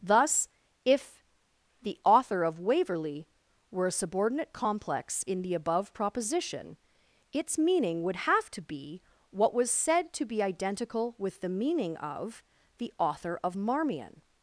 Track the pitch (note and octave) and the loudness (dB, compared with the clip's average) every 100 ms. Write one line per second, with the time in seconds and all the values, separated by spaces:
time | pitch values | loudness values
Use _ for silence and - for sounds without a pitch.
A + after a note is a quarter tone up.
0 | F3+ A3 D4 - - _ _ _ B3+ C4+ | 6 6 6 2 0 _ _ _ 4 4
1 | - - _ _ _ _ _ _ G#3 - | 2 -20 _ _ _ _ _ _ -8 0
2 | F3+ A3+ B3+ F#3+ E3 D#3+ F#3 D4+ F4+ E3+ | 6 6 6 0 0 0 0 2 2 -2
3 | D#3 D3 - _ _ _ _ F#3 F#3 - | -4 -8 -14 _ _ _ _ -2 0 0
4 | F3+ F#3+ G#3+ C#4 - - A3 G#3 - C3+ | -2 0 0 0 -6 -2 -2 -2 -4 -6
5 | - - - F#3 F3+ E3+ D#3 E3+ G3+ - | -4 -6 -2 -4 -2 -2 0 0 -2 -4
6 | G#3 B3 G#3+ E4+ - - - - _ _ | -4 -2 -2 -2 -2 -10 -12 -18 _ _
7 | _ _ _ C#4+ - - D#4+ F#4 G3 E3 | _ _ _ -6 -2 0 4 4 2 0
8 | F3 F#3 - G#4 - - D#3 D3 C#3 F3+ | -2 -2 2 2 0 -12 -10 -12 -10 -14
9 | _ _ _ F#3+ A3 A#3+ A#3+ - - E4+ | _ _ _ 2 2 4 0 2 4 2
10 | E4 - A#3 G#3+ G3 F3+ F#3+ G3+ A#3 A3+ | 2 -6 -4 0 -2 -2 -4 -4 -4 -4
11 | A#3 A#3 G3 - F3+ F#3 C4 F4 F3+ D#3 | -4 -4 -6 -4 -4 -2 0 0 -2 -4
12 | D3+ C#3+ G3+ A3 _ _ _ _ A#3 - | -8 -8 -10 -12 _ _ _ _ -10 -2
13 | E3 D3 F3 E3+ F3+ F#3 G#3 C#4 D#4 D#3 | -2 -2 -6 -4 -4 -2 -2 0 0 -4
14 | G2 - _ _ | -8 -18 _ _